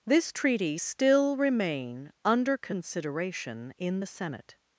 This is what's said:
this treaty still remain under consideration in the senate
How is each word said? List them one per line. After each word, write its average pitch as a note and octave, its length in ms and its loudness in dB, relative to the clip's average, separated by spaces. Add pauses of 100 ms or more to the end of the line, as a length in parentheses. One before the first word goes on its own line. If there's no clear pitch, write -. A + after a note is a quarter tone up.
this D#4 260 4
treaty G3 480 0
still C#4 600 4
remain D3+ 760 -2 (120)
under B3 320 2
consideration D3+ 1200 -6
in F#3 220 -2
the G3 80 -4
senate - 500 -10 (220)